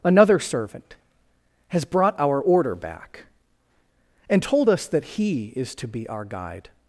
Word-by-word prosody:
Another 200 +2 +7
servant 105 -8 -7 0.7
has 175 -5 -1
brought 185 +5 +1
our 140 -1 +1
order 180 - +3
back, 80 -2 -15 1.0
and 200 -1 +4
told 280 +1 +2
us 200 -5 +3
that 155 -4 -1
he 170 - -4
is 130 -1 -6
to 125 - -10
be 115 0 -10
our 105 -1 -9
guide. 90 -4 -12
145 Hz, 150 wpm, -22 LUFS, -, 1.0 s, Another